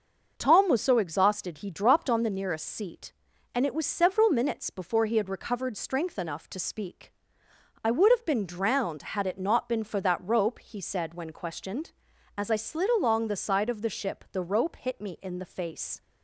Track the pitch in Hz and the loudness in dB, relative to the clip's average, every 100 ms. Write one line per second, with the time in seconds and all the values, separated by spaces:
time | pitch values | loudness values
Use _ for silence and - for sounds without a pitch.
0 | _ _ _ _ 262 349 392 233 - 247 | _ _ _ _ 6 6 8 2 4 2
1 | 175 175 196 208 185 156 202 165 214 320 | 2 4 2 2 -8 -8 -10 0 4 4
2 | - 233 226 190 196 156 - - 196 - | 2 0 0 -2 -4 -4 -8 -8 -8 -8
3 | - _ _ _ _ 247 269 302 - - | -18 _ _ _ _ -2 0 0 -6 2
4 | 349 392 440 247 277 - - - 175 226 | 2 4 4 4 2 -2 -8 -10 -2 0
5 | 220 226 190 190 - 233 254 214 - 262 | 2 0 0 -6 -4 -2 -2 -6 -4 -2
6 | 339 - 170 151 - 185 - - 190 - | -2 -4 -6 -6 -8 -8 -8 -6 -8 -10
7 | - _ _ _ _ _ _ _ 220 240 | -20 _ _ _ _ _ _ _ -2 4
8 | 415 480 - 254 180 170 196 269 190 151 | 6 4 2 0 -2 -2 0 2 0 -4
9 | - 208 190 185 190 233 - 226 214 202 | -6 -4 -4 -2 2 2 2 -4 -2 -2
10 | 185 175 180 233 202 - - 208 - 185 | 0 0 0 2 2 -2 -12 -12 -6 -4
11 | 165 170 160 - 170 - - 220 330 _ | -4 -6 -10 -8 -8 -8 -8 -8 -8 _
12 | _ _ _ - 202 214 - 311 403 466 | _ _ _ -8 0 -2 -2 -2 0 2
13 | 254 220 220 202 - 196 214 220 214 - | 2 2 0 -4 0 0 0 -2 -6 -4
14 | 190 - - 190 175 208 330 - 247 - | -6 -6 -6 -6 0 0 0 -4 -8 -6
15 | 208 - 190 180 180 - 170 - - - | -10 -8 -8 -8 -8 -6 -8 -8 -12 -12
16 | _ _ | _ _